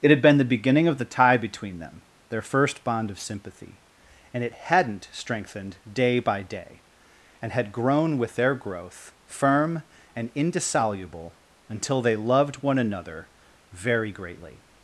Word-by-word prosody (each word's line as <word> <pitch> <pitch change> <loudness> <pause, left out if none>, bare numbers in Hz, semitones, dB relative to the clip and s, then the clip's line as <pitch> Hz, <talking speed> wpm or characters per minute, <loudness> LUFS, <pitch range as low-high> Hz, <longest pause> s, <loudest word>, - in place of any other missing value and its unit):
It 145 - +6
had 150 -3 +8
been 150 -2 +9
the 135 - +4
beginning 130 +6 +3
of 160 -5 +2
the 120 - -4
tie 125 +1 +6
between 105 -5 -9
them, 80 -5 -16 0.3
their 110 -1 -4
first 140 +5 0
bond 115 -3 -2
of 95 -5 -13
sympathy; - - -12 0.5
and 120 -1 -4
it 120 -1 -5
hadn't 115 - 0
strengthened 100 -4 -8 0.2
day 125 +2 +2
by 100 -4 -1
day, 95 - -14 0.6
and - - -7
had 105 - -2
grown 140 +6 +1
with 115 - -4
their 130 +3 +3
growth, 90 -8 -12
firm 150 +3 +1 0.3
and 115 0 -6
indissoluble, 105 - -2 0.3
until 125 +5 -2
they 120 -2 +2
loved 135 +6 +2
one 135 0 0
another 110 -5 -4 0.4
very 110 +2 -1
greatly. 90 -2 -16
120 Hz, 155 wpm, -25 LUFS, 105-140 Hz, 0.6 s, been